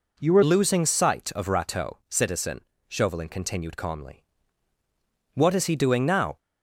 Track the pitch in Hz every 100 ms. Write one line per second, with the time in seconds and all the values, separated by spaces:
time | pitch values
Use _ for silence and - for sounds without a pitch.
0 | _ _ 147 190 156 185 202 185 160 -
1 | 170 69 - - 95 92 82 92 67 -
2 | _ - 104 87 - 62 _ _ _ -
3 | 104 82 82 95 90 95 82 - 87 78
4 | 67 - _ _ _ _ _ _ _ _
5 | _ _ _ - 165 185 175 156 135 123
6 | 139 190 92 - _ _